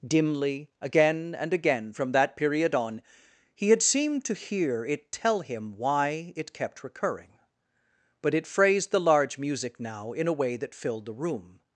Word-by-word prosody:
Dimly, 150 -1 +1
again 160 +4 +3
and 155 +3 -3
again, 120 -11 +1
from 130 +2 -3
that 135 +1 +4
period 150 +2 +1
on, 115 -1 -2 0.5
he 205 - -1
had 225 0 +7
seemed 280 +2 +3
to 220 - -1
hear 170 - -2
it 145 +3 -5
tell 225 -3 +1
him 110 -8 -9
why 145 +7 -1
it 155 -1 -8
kept - - -7
recurring; - - -6 0.9
but 150 - +1
it 160 0 0
phrased 195 +1 +4
the 200 -1 +2
large 150 -5 +4
music 135 -4 -5
now 110 -1 -9
in 160 +6 -3
a 170 - +3
way 125 -5 -2
that - - -8
filled 110 -2 -6
the 115 - -9
room. 110 - -7
150 Hz, 175 wpm, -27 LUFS, 125-165 Hz, 0.9 s, had